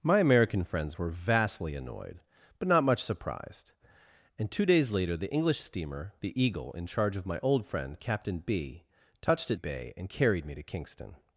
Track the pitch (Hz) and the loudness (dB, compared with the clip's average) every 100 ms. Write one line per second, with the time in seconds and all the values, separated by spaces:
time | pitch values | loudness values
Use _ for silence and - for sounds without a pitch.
0 | 151 208 165 123 113 101 87 85 76 80 | 4 4 8 6 6 2 0 -2 -2 -4
1 | 85 87 87 113 110 - 82 71 64 52 | -6 -4 2 2 2 -2 -6 -6 -8 -10
2 | 50 62 _ _ _ _ 185 170 135 120 | -12 -14 _ _ _ _ 4 4 6 2
3 | - 104 - 50 - - - _ _ _ | 0 -4 -4 -8 -12 -16 -20 _ _ _
4 | _ _ _ - 110 - 190 175 131 101 | _ _ _ -6 -4 2 6 6 4 2
5 | 90 82 95 147 165 143 - 92 78 71 | 2 0 0 0 2 0 -4 -6 -6 -6
6 | 92 _ 98 127 127 82 64 - 85 - | -10 _ -6 0 0 0 -8 -8 -6 0
7 | 104 98 92 85 127 139 101 85 67 73 | 0 0 -6 -2 2 2 0 -4 -4 -8
8 | - 107 - 87 - 98 69 64 _ _ | -4 -4 -2 -4 -2 -2 -2 -12 _ _
9 | _ _ - 160 - 110 82 67 62 - | _ _ -2 -2 -2 -4 -4 -6 -8 -10
10 | 95 - 131 92 76 73 - 87 73 - | -10 0 2 2 -2 -10 -8 -8 -8 -14
11 | 50 - _ | -16 -16 _